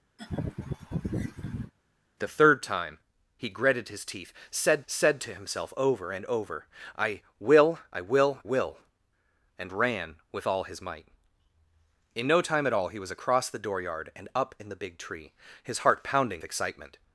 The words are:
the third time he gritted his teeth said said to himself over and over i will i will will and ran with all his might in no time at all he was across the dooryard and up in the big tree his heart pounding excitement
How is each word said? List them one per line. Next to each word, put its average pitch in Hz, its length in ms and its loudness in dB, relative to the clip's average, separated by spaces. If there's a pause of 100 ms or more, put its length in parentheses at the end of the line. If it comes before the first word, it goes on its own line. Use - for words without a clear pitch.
(2250)
the 104 80 -4
third 151 360 6
time 87 360 -6 (380)
he 117 120 -8
gritted 117 400 0
his 104 160 -12
teeth - 280 -12 (180)
said 151 360 2
said 147 340 2
to 113 140 -8
himself 92 420 -6
over 117 360 2
and 95 140 -6
over 92 420 -4 (280)
i 107 260 -2 (180)
will 151 400 8 (120)
i 90 100 -6
will 135 420 4
will 101 380 0 (760)
and 90 140 -8
ran 95 440 0 (160)
with 101 140 -4
all 95 180 2
his 92 180 -12
might 82 260 -10 (1040)
in 117 120 -4
no 165 160 6
time 151 240 2
at 120 80 2
all 92 140 2
he 110 100 -8
was 95 120 -8
across 127 380 2
the - 100 -8
dooryard 90 560 -4
and 95 220 -14
up 131 220 0
in 104 100 -14
the 98 140 -10
big 90 160 -10
tree 78 340 -12 (320)
his 120 140 -6
heart - 260 -6
pounding 107 400 -2
excitement 78 560 -8 (160)